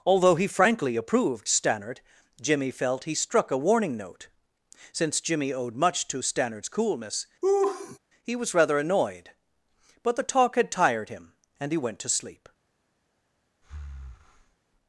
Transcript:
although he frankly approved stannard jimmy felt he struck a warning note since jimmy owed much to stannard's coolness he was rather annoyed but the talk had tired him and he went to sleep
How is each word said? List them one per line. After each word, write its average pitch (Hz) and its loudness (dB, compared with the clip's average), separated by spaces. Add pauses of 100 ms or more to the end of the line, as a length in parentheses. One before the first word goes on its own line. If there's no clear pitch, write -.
although 185 6
he 185 0
frankly 185 2
approved 131 -2
stannard 110 -2 (400)
jimmy 135 0
felt 131 -4
he 160 -8
struck - 0
a 139 0
warning 180 2
note - -14 (680)
since 156 -2
jimmy 147 -2
owed 123 -6
much 170 0
to 131 -6
stannard's 113 -4
coolness 156 -4 (960)
he 240 -6
was 240 -6
rather 151 4
annoyed 147 -2 (720)
but 233 0
the 269 -2
talk 247 4
had 226 0
tired 120 2
him 85 -16 (260)
and 143 -4
he 170 0
went 113 -4
to 123 -8
sleep - -6 (2500)